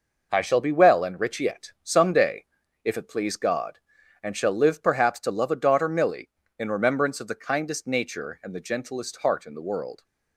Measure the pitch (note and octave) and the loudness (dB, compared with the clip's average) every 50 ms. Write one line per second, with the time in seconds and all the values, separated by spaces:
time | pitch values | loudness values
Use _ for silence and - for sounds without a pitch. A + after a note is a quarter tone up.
0 | _ _ _ _ _ _ G2+ F#2+ F#2 - B2+ B2 A#2 D3+ D3 D3+ F3+ F3 A#2+ F2 | _ _ _ _ _ _ -2 -2 0 2 0 2 2 0 4 8 8 8 8 6
1 | F2+ F#2 F2+ F#2+ G#2+ A2+ - - C#3+ G2+ - - - - _ _ _ - - E3 | 2 -4 -4 -4 -4 -4 -4 -4 -4 -4 -4 -6 -18 -20 _ _ _ 0 2 4
2 | E3+ F#3 E3 D3 G#2+ D2+ G1+ G#1 _ _ _ _ _ _ _ _ _ A2+ A2 A2+ | 4 4 4 4 4 4 0 -10 _ _ _ _ _ _ _ _ _ -4 -4 -4
3 | - _ - A#2 G#2 G#2 - - - G2+ F2 C#2+ A1+ G#1+ - _ _ _ _ _ | -10 _ -6 -4 -4 -4 -4 -2 -2 0 0 0 -4 -8 -12 _ _ _ _ _
4 | _ _ _ _ - G#2 G#2 - - G#2+ G2 A2 C#3 D#3 D#3+ - - F3 C#3 C3 | _ _ _ _ -10 -8 -4 0 0 0 2 4 2 2 2 2 0 0 2 4
5 | B2 A#2+ - - - A#2+ G2+ G#2 B2 C3 D#3+ C3 D3 C#3 C3+ C#3 D#3+ D#3+ D#3+ E3+ | 2 2 0 -2 -6 -6 -2 -2 -2 -2 -2 0 2 2 4 4 2 0 0 0
6 | D3+ G#2 D#2 C2+ - _ _ _ _ _ _ - A2+ G#2+ G#2+ G2+ G#2+ B2+ C#3 C3+ | 0 0 -2 -6 -14 _ _ _ _ _ _ -8 -6 -4 -2 0 2 0 2 2
7 | C#3+ C#3 C3+ - B2 G#2+ A2 _ - - C3+ D3 D#3 D#3 D3+ - _ C3 C3 B2 | -2 -2 -2 -8 -10 -10 -10 _ -4 -4 -4 -4 -2 -6 -8 -8 _ -4 -2 -2
8 | A2+ - - F2 C#2+ C#2+ F2 _ - G2+ F2+ F#2 - - A#2+ B2 C3 - C3 B2+ | -2 -4 -8 -10 -10 -10 -12 _ -14 -12 -12 -12 -6 -6 -6 -6 -6 -8 -10 -10
9 | A#2 - - - - C3+ G2+ - - - D2 D#2 D#2+ F#2 G#2 F2 C2+ B1+ - _ | -10 -10 -12 -2 0 0 0 0 -6 -14 -14 -10 -6 -6 -6 -6 -6 -8 -12 _
10 | _ _ _ _ _ _ _ | _ _ _ _ _ _ _